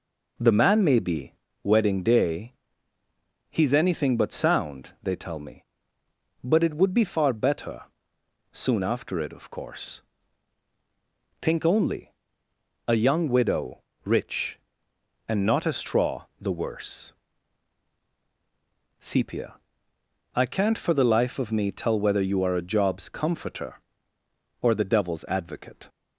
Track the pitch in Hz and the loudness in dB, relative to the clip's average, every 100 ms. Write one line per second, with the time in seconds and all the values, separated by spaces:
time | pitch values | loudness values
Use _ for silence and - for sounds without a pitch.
0 | _ _ _ _ 120 104 143 214 180 123 | _ _ _ _ 4 6 4 4 4 4
1 | 90 80 65 _ _ _ 101 110 104 98 | 2 -4 -6 _ _ _ 2 4 4 0
2 | 92 117 90 82 117 _ _ _ _ _ | 2 2 2 -2 -8 _ _ _ _ _
3 | _ _ _ _ _ - 143 143 180 170 | _ _ _ _ _ 0 4 4 2 2
4 | 139 117 107 - 160 160 78 69 - _ | 0 2 0 0 0 2 -2 -10 -16 _
5 | 98 90 - 80 71 60 _ _ _ _ | -6 -4 -6 -8 -10 -16 _ _ _ _
6 | _ _ _ _ 123 160 165 147 190 190 | _ _ _ _ 0 2 2 2 2 2
7 | 214 - 147 110 131 147 - 60 - _ | 0 2 0 2 0 -2 -6 -12 -16 _
8 | _ _ _ _ _ - - 110 95 123 | _ _ _ _ _ -4 -2 0 0 -4
9 | - 90 76 76 - - 64 - - - | -4 -4 -4 -8 -12 -12 -10 -12 -14 -16
10 | _ _ _ _ _ _ _ _ _ _ | _ _ _ _ _ _ _ _ _ _
11 | _ _ _ _ - 165 165 214 147 67 | _ _ _ _ 0 2 2 2 0 -2
12 | - _ _ _ _ _ _ _ - 117 | -10 _ _ _ _ _ _ _ -2 2
13 | 117 160 156 123 107 82 65 - _ _ | 2 2 2 2 2 0 -4 -12 _ _
14 | - 110 - - - - _ _ _ _ | 0 0 0 -8 -8 -10 _ _ _ _
15 | _ _ - 107 98 139 165 143 - 113 | _ _ -4 0 2 2 0 -6 -2 0
16 | 82 64 - _ 101 85 76 58 - - | 0 -2 -12 _ -6 -4 -6 -6 -10 -10
17 | - _ _ _ _ _ _ _ _ _ | -14 _ _ _ _ _ _ _ _ _
18 | _ _ _ _ _ _ _ _ _ _ | _ _ _ _ _ _ _ _ _ _
19 | - 135 117 76 57 - _ _ _ _ | -4 -2 -2 -6 -10 -16 _ _ _ _
20 | _ _ _ - 127 - 208 220 - 143 | _ _ _ -2 0 0 0 0 0 2
21 | 123 113 123 - 113 110 101 - 117 110 | 4 4 0 -4 -2 0 -2 -2 -2 2
22 | 104 101 98 98 92 90 87 107 98 90 | 2 2 0 0 0 -2 0 2 2 -2
23 | - - 160 175 - - 65 - _ _ | -10 -4 -4 -4 -6 -8 -10 -12 _ _
24 | _ _ _ _ _ _ 120 104 98 107 | _ _ _ _ _ _ 0 2 2 2
25 | 87 82 - 95 82 76 - - - _ | 2 -6 -2 -4 -4 -14 -14 -18 -20 _
26 | _ | _